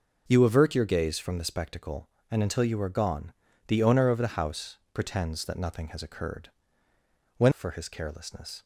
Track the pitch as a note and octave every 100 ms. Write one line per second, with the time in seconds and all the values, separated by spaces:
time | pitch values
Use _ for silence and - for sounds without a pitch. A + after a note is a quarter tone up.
0 | _ _ _ B2 A#2+ B2 D3+ C3 A2 F2
1 | D#2+ - - F2+ E2 - E2 - - C#2+
2 | - _ _ A2+ G2+ - A#2+ G#2+ G2 F#2
3 | G#2 D2+ D#2+ _ _ _ - A2 A2 C3
4 | B2+ A#2 A#2 - D#2 - - - _ -
5 | - G2+ E2 D#2+ - - F2 - D#2+ D#2
6 | - - E2 - - _ _ _ _ _
7 | _ _ _ _ B2 - F2+ E2+ - -
8 | D#2 D2 - - - -